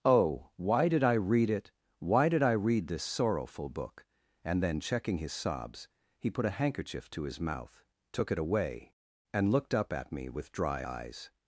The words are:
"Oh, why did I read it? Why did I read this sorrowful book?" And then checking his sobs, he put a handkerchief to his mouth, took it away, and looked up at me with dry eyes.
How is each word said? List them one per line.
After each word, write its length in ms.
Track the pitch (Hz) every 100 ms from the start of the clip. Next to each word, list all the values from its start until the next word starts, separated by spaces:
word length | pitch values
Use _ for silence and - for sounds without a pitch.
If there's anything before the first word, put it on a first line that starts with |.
"Oh, 460 | 131 123 85 67 -
why 320 | - 92 120 170
did 160 | 160
I 100 | 127
read 360 | 117 92 117 110
it? 220 | 101 - _ _ _
Why 280 | 82 113 156
did 120 | 160
I 120 | 135
read 340 | 110 107 113 82
this 160 | 82
sorrowful 680 | - - 117 82 62 - 71
book?" 360 | - 60 - _ _ _ _
And 200 | - 90
then 160 | 90 78
checking 400 | - 123 - 87
his 140 | 78
sobs, 540 | - - 69 58 - - _ _ _
he 120 | 117
put 140 | 113
a 60 | 107
handkerchief 580 | - 143 135 80 67 -
to 120 | -
his 160 | 71 69
mouth, 440 | 82 69 58 - _ _ _
took 200 | - 107
it 80 | 87
away, 540 | 78 104 80 60 57 _ _ _ _
and 180 | 104 101
looked 220 | 131 -
up 200 | 113 104
at 180 | 71 -
me 180 | 73 64
with 220 | 65 -
dry 320 | - 78 69 62
eyes. 440 | 62 60 - - _